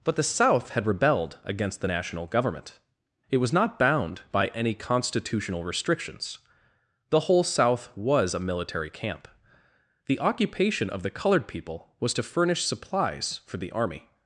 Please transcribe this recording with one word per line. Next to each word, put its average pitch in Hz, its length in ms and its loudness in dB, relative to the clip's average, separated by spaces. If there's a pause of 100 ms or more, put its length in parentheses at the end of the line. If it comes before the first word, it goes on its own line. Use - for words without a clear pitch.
But 156 120 0
the 156 80 0
South 220 480 2
had 107 160 0
rebelled 104 560 2
against 101 380 -4
the 95 80 0
National 85 400 -2
government. 113 520 -2 (520)
It 131 80 2
was 123 140 2
not 220 260 2
bound 123 420 2 (100)
by 101 180 2
any 117 240 0
constitutional 104 920 -2
restrictions. - 760 -4 (720)
The 156 120 6
whole 180 220 4
South 123 540 2
was 104 380 2
a 90 40 -2
military 87 520 -4
camp. 90 360 -8 (760)
The 135 140 0
occupation 190 680 0
of 95 140 -6
the 98 80 -4
colored 190 360 2
people - 520 -10
was 123 140 0
to 120 100 0
furnish 175 420 0
supplies 110 800 -4
for - 120 -10
the 90 140 -6
army. 92 380 -4 (160)